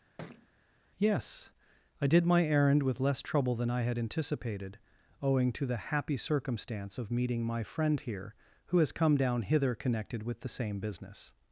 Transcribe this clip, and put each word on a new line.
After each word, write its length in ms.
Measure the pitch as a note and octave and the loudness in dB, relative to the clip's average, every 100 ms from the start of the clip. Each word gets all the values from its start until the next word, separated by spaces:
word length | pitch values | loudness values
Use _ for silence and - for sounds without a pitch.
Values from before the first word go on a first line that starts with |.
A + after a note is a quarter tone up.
| _ - - - _ _ _ _ _ _ | _ -16 -16 -16 _ _ _ _ _ _
"Yes; 520 | G#3 F3 - - - _ _ _ _ _ | 0 0 -4 -10 -16 _ _ _ _ _
I 40 | |
did 220 | C#3 E3+ E3+ | 4 4 6
my 180 | F3 | 4
errand 380 | D#3 D3 C#3+ C#3+ | 4 4 6 6
with 180 | C3+ B2+ | 2 0
less 220 | C3+ C#3 | 0 0
trouble 320 | - D3+ B2+ | 0 0 2
than 160 | A#2 A#2+ | 0 0
I 120 | B2 | 0
had 140 | A#2 A#2+ | 0 -2
anticipated, 840 | A2+ - D3 C#3+ A#2 G2+ F#2+ G2+ _ _ _ _ | -2 -4 -4 -4 -4 -4 -8 -12 _ _ _ _
owing 300 | C#3 C3+ B2+ | 0 2 2
to 140 | - C3 | 0 -2
the 100 | A#2 | -2
happy 400 | - D3 - C3+ | -2 -4 -2 -4
circumstance 800 | - D3 - A#2 - G#2+ G2 - | 0 -2 0 -4 -4 -6 -6 -8
of 140 | G#2+ | -2
meeting 340 | A#2+ B2 A#2 | 0 0 0
my 180 | A2+ A#2 | -2 -2
friend 380 | A2 - D#3 D3 | -4 -2 0 0
here, 340 | - G2 G2+ - _ _ _ | -2 -6 -8 -16 _ _ _
who 120 | F3 | 2
has 120 | D#3 | 2
come 260 | - D#3+ C#3+ | 2 2 4
down 240 | C3 A#2+ | 2 0
hither 320 | F#2+ D3+ C3 | 0 2 2
connected 480 | A#2+ C3 A2+ G#2 A#2 | 0 0 -2 -2 -6
with 180 | A2 A2+ | -4 -6
the 80 | - | -6
same 320 | - A2 G2+ | -4 -4 -2
business." 540 | G#2+ G2 F#2 F#2 - _ _ | -4 -6 -12 -14 -16 _ _